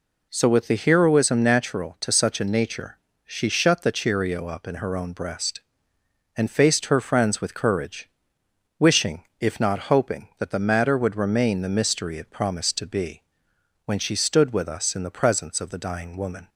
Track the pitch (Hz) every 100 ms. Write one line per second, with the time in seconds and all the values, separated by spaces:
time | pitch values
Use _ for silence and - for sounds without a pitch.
0 | _ _ _ - 127 117 - 113 - 170
1 | 165 151 131 117 117 123 - 101 85 -
2 | - - 113 - 101 110 110 - - -
3 | _ _ _ - 113 - 175 175 117 -
4 | 120 101 92 87 85 80 98 85 98 92
5 | 87 87 90 85 - - _ _ _ _
6 | _ _ _ - 110 - 147 - - 135
7 | - 127 110 - 92 - 117 92 71 -
8 | - _ _ _ _ _ _ _ 160 -
9 | 92 78 _ _ 113 - 107 98 - 139
10 | - 76 - _ 107 101 101 110 120 135
11 | 117 101 101 113 123 95 92 101 107 -
12 | 87 78 - - 104 87 - - 87 101
13 | 87 - _ _ _ _ _ _ - 101
14 | - 104 - 160 139 110 82 80 - 98
15 | 90 - 123 101 78 - 92 92 92 87
16 | 87 90 95 90 87